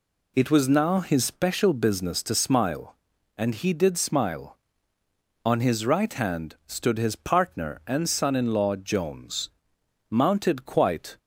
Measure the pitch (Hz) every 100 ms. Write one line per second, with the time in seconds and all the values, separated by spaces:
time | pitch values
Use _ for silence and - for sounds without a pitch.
0 | _ _ _ - 127 151 131 143 156 185
1 | 165 143 - _ 180 - 202 131 110 95
2 | 90 80 - 110 - 131 98 71 64 _
3 | _ _ _ - 113 113 180 156 190 175
4 | - 147 101 76 69 - _ _ _ _
5 | _ _ _ _ 113 117 127 113 113 165
6 | 220 - 104 85 78 - - - 127 110
7 | 113 - - 175 180 - 78 64 - 139
8 | 165 - 143 131 117 107 101 101 95 101
9 | 80 65 62 - - _ _ _ _ _
10 | _ 110 151 202 - 135 - - 110 82
11 | - -